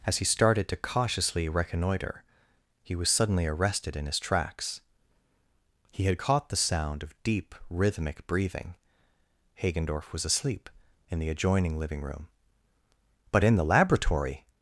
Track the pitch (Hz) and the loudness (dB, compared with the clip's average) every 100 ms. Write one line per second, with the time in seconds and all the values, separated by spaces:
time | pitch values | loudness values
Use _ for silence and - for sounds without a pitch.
0 | - - - - 113 107 95 - - - | -2 -2 -2 4 4 4 0 -6 -4 -2
1 | 120 - 85 85 80 85 82 82 90 95 | -2 -2 -2 -2 -2 -2 -2 -2 -2 -2
2 | - - _ _ _ _ _ _ - 87 | -4 -10 _ _ _ _ _ _ -8 -4
3 | 85 - 110 92 80 78 101 - - 76 | 0 2 2 2 0 0 -2 -2 -8 -6
4 | 73 - - 90 73 - - - _ _ | -6 -6 0 -2 -2 -8 -10 -10 _ _
5 | _ _ _ _ _ _ _ _ _ - | _ _ _ _ _ _ _ _ _ 0
6 | 95 90 - 139 - 98 - 85 76 73 | 0 2 2 0 0 -4 0 -2 -2 -6
7 | 78 _ - 107 - - - 87 101 92 | -10 _ -2 -2 -4 -18 -8 0 0 0
8 | 78 - - 90 95 - 85 87 _ _ | -6 -6 -2 0 0 -4 -10 -16 _ _
9 | _ _ _ _ _ - 95 82 80 76 | _ _ _ _ _ -4 -2 0 -2 -4
10 | - 78 78 - 139 98 - - _ _ | -6 -8 -2 -2 -2 -6 -10 -20 _ _
11 | _ 82 80 76 92 95 87 78 78 76 | _ -4 -2 0 2 2 2 -2 -4 -6
12 | 71 71 76 _ _ _ _ _ _ _ | -8 -10 -14 _ _ _ _ _ _ _
13 | _ _ _ 104 107 107 78 110 180 151 | _ _ _ 4 6 6 6 6 6 4
14 | - 78 65 69 _ _ | 4 2 0 -6 _ _